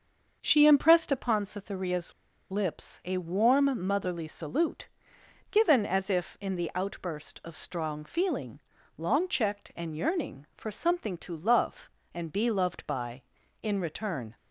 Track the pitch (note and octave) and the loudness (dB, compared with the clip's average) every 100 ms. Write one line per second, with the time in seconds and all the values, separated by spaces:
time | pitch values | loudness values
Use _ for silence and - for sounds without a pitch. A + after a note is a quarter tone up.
0 | _ _ _ _ - D4+ D4+ C#4+ - E4 | _ _ _ _ 2 6 8 8 8 6
1 | - C4+ - G#3+ G3+ G#3 - F#3+ F#3 F3+ | 4 -2 0 -2 -2 -10 -8 -4 0 -2
2 | - - _ _ _ G3 G3 - - - | -4 -18 _ _ _ -2 -2 -2 -12 -10
3 | F3+ F#3 E3 F#3+ A3+ C#4 C#4+ B3 F#3+ G3+ | -4 -4 -2 2 4 4 2 2 0 0
4 | F#3+ E3+ D#3+ - D3+ A3 E4+ - - _ | 0 -4 -6 -6 -2 0 0 -2 -18 _
5 | _ - - - - G4+ A4 B3+ G3+ F#3+ | _ -20 -20 -20 -2 2 6 4 4 0
6 | F#3+ F3+ - - G3 F3+ F3 F3+ G3 - | 0 -2 -2 -8 -4 -2 -2 -2 -4 -4
7 | F3+ D3+ - - E3+ - - F3 D#3 D3+ | -6 -6 -10 -12 -10 -10 -6 -4 -2 -4
8 | D3+ - F#4+ A3 C3 C3 _ _ _ - | -4 0 0 0 -4 -12 _ _ _ -6
9 | E3 C4+ F4+ - G#3 G#3 - - E3 D3+ | 0 0 0 0 0 -2 -14 -8 -6 -2
10 | G#3+ F#4+ D3+ C3 D3 - A3 - E4+ F4+ | -2 0 -4 -8 -18 -10 -8 -2 0 0
11 | G#3+ F3+ - D#3+ F#3 A#3 C3+ - - _ | -4 -6 -6 -4 2 2 2 -6 -20 _
12 | _ F3 E3 G3 A#3 G3 F3+ - - C3+ | _ -8 -4 0 0 2 0 -2 -4 -4
13 | A#2+ C3 _ _ _ _ A3 G3+ E3+ - | -4 -8 _ _ _ _ -2 0 -2 -4
14 | G#3+ D#3 A2 - _ | -4 -4 -6 -12 _